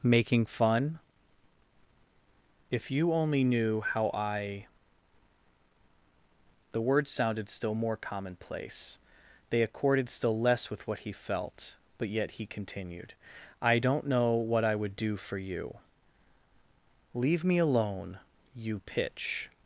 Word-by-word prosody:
'Making 115 -1 +6
fun? 115 +8 +2 1.7
If - - -2
you 160 +5 +3
only 155 -4 +3
knew 115 -3 +2
how 110 -1 +2
I' 105 -1 -3 2.1
The 115 - -1
words 140 +4 +3
sounded 110 -2 0
still 110 -1 -1
more 110 0 -1
commonplace, 95 -3 -6 0.5
they 115 - +4
accorded 135 +3 +2
still 110 -2 +1
less 125 0 +3
with - - -9
what - - -3
he - - -8
felt, - - -6 0.2
but - - -2
yet 110 +1 -2
he 110 - -8
continued, 95 -4 -8 0.5
'I 120 0 +6
don't 130 +5 +2
know 120 -3 +4
what 115 0 +2
I 110 -1 +3
would 105 -2 -4
do 105 -1 -2
for 100 +1 -6
you' 95 -1 -7 1.4
'Leave 150 +8 +2
me 180 -1 +4
alone, 105 - +1 0.4
you 110 -3 -5
pitch!' 95 - -3
115 Hz, 120 wpm, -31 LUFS, 105-125 Hz, 2.1 s, Making